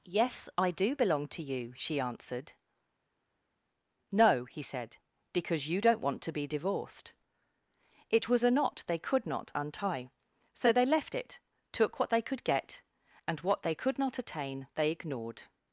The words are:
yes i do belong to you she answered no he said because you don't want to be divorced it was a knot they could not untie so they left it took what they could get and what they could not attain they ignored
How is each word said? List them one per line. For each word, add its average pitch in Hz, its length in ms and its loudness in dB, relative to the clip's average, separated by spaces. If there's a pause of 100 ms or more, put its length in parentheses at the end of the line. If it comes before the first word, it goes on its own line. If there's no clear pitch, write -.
yes 208 540 0
i 185 140 2
do 208 240 0
belong 160 320 2
to - 160 -6
you 127 340 -4
she 147 220 -2
answered 131 540 -4 (1600)
no 190 320 6
he - 160 -12
said 123 380 -8 (320)
because 160 380 -2
you 180 120 0
don't 226 200 4
want 135 220 -2
to 160 100 -4
be 147 160 -4
divorced 151 640 -6 (960)
it 226 160 2
was 233 160 2
a 247 80 4
knot 269 360 0
they 170 120 -2
could - 260 0
not - 300 -6
untie 147 540 -4 (440)
so 226 200 4
they 247 120 6
left 285 300 2
it - 240 -6 (340)
took - 280 2
what 247 100 2
they 233 140 2
could - 200 -6
get - 380 -2 (460)
and 165 140 -2
what 185 200 0
they 165 140 -2
could 262 240 -2
not 269 180 0
attain 139 560 -6
they 151 160 2
ignored 127 540 -6 (280)